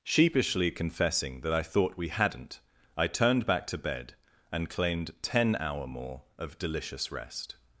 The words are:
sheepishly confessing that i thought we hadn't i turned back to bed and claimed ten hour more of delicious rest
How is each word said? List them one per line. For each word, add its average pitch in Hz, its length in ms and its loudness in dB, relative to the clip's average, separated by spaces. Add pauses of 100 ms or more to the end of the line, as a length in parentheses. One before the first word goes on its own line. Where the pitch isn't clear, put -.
sheepishly 131 680 4
confessing 80 680 0
that 80 120 0
i 82 100 2
thought 92 340 2
we 85 120 -2
hadn't 85 500 -2 (380)
i 82 100 2
turned 120 380 4
back 90 220 0
to 87 100 -4
bed 67 380 -6 (360)
and 82 180 -2
claimed 85 420 -2 (100)
ten 117 340 2
hour 73 320 -4
more 64 360 -10 (140)
of 78 200 -8
delicious 78 540 -4
rest - 440 -10 (240)